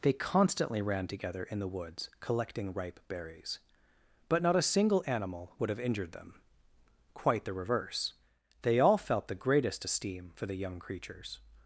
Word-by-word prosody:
They 140 - +5
constantly 180 - +3
ran 100 -2 -1
together 95 -1 -6
in 105 - -5
the 100 - -3
woods, 90 -3 -7
collecting 115 -5 -3
ripe 90 -2 -7
berries; 80 -2 -7 0.7
but 165 +1 +4
not 175 +1 +5
a 180 - +6
single 195 +3 +5
animal 95 -8 -4
would 115 - 0
have 105 - -2
injured 110 -8 -2
them; - - -16 0.7
quite - - +1
the - - -4
reverse, 95 -1 -1 0.5
they 120 +1 +4
all 205 +10 +9
felt 210 - -1
the - - -5
greatest 130 +6 +2
esteem 90 -4 -2
for - - -6
the 95 -1 -5
young 95 -2 -6
creatures. 90 +1 -10
100 Hz, 165 wpm, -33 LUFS, 90-130 Hz, 0.7 s, all